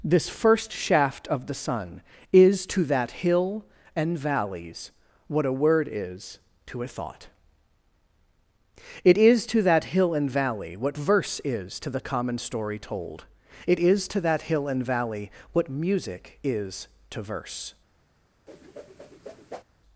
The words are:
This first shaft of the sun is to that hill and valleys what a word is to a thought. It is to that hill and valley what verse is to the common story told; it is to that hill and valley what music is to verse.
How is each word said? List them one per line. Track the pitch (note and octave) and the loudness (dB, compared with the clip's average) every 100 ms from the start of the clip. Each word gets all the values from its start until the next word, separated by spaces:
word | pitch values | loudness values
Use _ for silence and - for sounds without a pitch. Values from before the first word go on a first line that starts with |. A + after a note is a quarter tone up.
This | - E3 - | 4 2 2
first | - A3+ A3 - | 0 4 4 0
shaft | - - E3 C#3 - - | -10 2 4 2 -2 -4
of | C3 | -4
the | C3 | -4
sun | C3+ - A#2+ F2 E2+ _ - - | -8 -4 -4 -6 -14 _ -20 4
is | F#3 F#3 G3 - | 8 8 6 -2
to | F#3+ | -2
that | C#3+ C3+ A#2+ | 0 0 0
hill | - F3 F3 F#3 G#3+ - _ _ | -2 2 2 0 -6 -12 _ _
and | E3+ D#3+ E3+ | -4 -2 -2
valleys | C#3+ C#3 G#2 F2+ E2+ E2 - _ _ _ _ | 0 -2 -2 -6 -12 -14 -18 _ _ _ _
what | D3 | -2
a | C#3 | 0
word | C3 D3+ D#3+ D3+ | 2 2 2 0
is | G#2 F#2 F#2 - - _ _ - | -4 -6 -10 -14 -20 _ _ -12
to | B2 | -8
a | B2 | -8
thought. | - D#2 - - _ _ _ _ _ _ _ _ _ _ _ _ _ _ - - - | -8 -10 -10 -20 _ _ _ _ _ _ _ _ _ _ _ _ _ _ -20 -20 2
It | F3+ F3+ | 4 8
is | A3 A#3+ - | 8 6 2
to | A3+ | 2
that | F3+ D#3+ | 4 2
hill | B2 E3+ F3+ | 2 0 2
and | D#3 C#3+ | 2 0
valley | C3 C3+ G#2+ E2+ | 0 -2 -4 -8
what | F#2 C3 D3 | -4 -4 -2
verse | D3 G3+ - - | 2 2 0 -6
is | D3 A2+ F#2 - | -4 -4 -6 -10
to | D3 | -6
the | B2+ | -6
common | - B2+ B2 A#2+ | -4 -4 -2 -4
story | - A2+ G#2+ G#2 | -6 -6 -4 -6
told; | - G2+ E2+ D#2+ - _ _ - - | -8 -8 -8 -12 -16 _ _ -8 0
it | F3 | 2
is | F3 G3+ - | 4 2 0
to | G3+ | -2
that | E3 D#3 | 0 -2
hill | - D#3+ C#3+ | 0 -2 0
and | C3 | -2
valley | B2 A#2+ A#2+ G#2+ G2+ - - | -2 -2 -2 -6 -10 -16 -4
what | - E3 | -2 -2
music | C3+ E3+ G3 A2 F2 - - | -4 -2 -2 -2 -12 -14 -6
is | C#3+ A2 G2 - - _ _ | -4 -2 -4 -10 -16 _ _
to | - | -12
verse. | G#2 F#2+ - - - _ _ _ _ _ _ _ - A2+ - - - - - - - - - - _ _ _ | -8 -8 -8 -12 -14 _ _ _ _ _ _ _ -20 -20 -20 -20 -20 -20 -20 -20 -20 -20 -16 -18 _ _ _